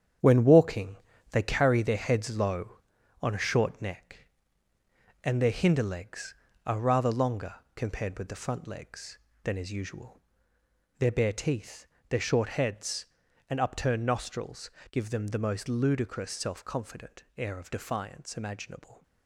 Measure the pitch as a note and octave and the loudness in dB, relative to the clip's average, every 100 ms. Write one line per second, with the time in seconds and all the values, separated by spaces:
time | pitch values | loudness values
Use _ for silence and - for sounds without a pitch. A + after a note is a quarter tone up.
0 | _ _ C3+ B2 A#2+ D#3+ D#3 A2+ F#2+ G2 | _ _ 6 8 10 10 8 -6 -10 -14
1 | _ _ _ A#2 G#2 - C#3 A#2+ A2 G#2+ | _ _ _ -2 0 2 4 4 2 -2
2 | - A#2 G#2+ G#2+ G2+ F2+ - - _ _ | 0 0 0 -2 0 -2 -8 -16 _ _
3 | _ _ A#2+ G#2 - B2+ G#2+ - G#2 F2 | _ _ -4 -2 0 2 2 -2 -10 -10
4 | _ - _ _ _ _ _ _ _ _ | _ -20 _ _ _ _ _ _ _ _
5 | _ _ - B2 B2 - F#3 D3 G#2+ F2 | _ _ -2 2 2 4 4 4 0 -4
6 | G2+ - - - _ _ - A2 B2 B2+ | -10 -14 -14 -16 _ _ -6 0 2 4
7 | B2 A2+ B2+ A2 F2+ - _ - A2 - | 2 2 0 -2 -8 -14 _ -8 -6 -4
8 | G2+ F#2+ F#2+ G#2+ - B2 - G#2 - - | -6 -6 -10 -8 -6 -6 -8 -14 -14 -16
9 | - - _ _ - F#2+ F#2 G2+ F#2 - | -18 -20 _ _ -6 -4 -4 -6 -8 -10
10 | - - _ _ _ _ _ _ _ _ | -16 -20 _ _ _ _ _ _ _ _
11 | B2 A2+ A2 G2+ - B2 - - - _ | 0 2 0 0 -2 -4 -6 -20 -20 _
12 | _ A#2+ - A#2+ G#2+ - B2 G#2 - - | _ -4 2 0 0 0 -2 -2 -8 -8
13 | - _ _ _ _ C3+ B2+ - C3 A2+ | -10 _ _ _ _ -2 -2 0 0 0
14 | A#2+ B2 - - G#2+ - - - - B2+ | 0 -2 -4 -10 -10 -12 -18 -20 -6 -6
15 | G#2+ A#2 G#2 G#2+ G#2+ G2 - A#2+ C3+ C3+ | -4 -4 -4 -2 -2 -2 -2 2 2 2
16 | A2+ - F#2+ - - F2 - C3 G#2+ - | -2 -6 -8 -6 -6 -6 -6 -8 -8 -14
17 | - - _ - A2 F#2 F2+ G2+ - A2+ | -16 -20 _ -8 -6 -6 -8 -10 -4 -4
18 | G2 - - - G#2 G#2 - - - - | -4 -12 -12 -8 -8 -8 -12 -16 -18 -20
19 | _ _ | _ _